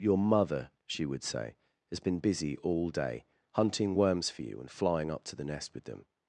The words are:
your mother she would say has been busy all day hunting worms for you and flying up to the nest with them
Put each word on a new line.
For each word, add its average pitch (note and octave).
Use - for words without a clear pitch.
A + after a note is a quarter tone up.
your G2
mother F#2+
she -
would C2+
say A#1
has F#2
been F2+
busy D#2
all E2+
day B1+
hunting G2+
worms F#2
for -
you G#1+
and C2
flying E2
up D#2
to -
the C#2+
nest D2
with -
them G1+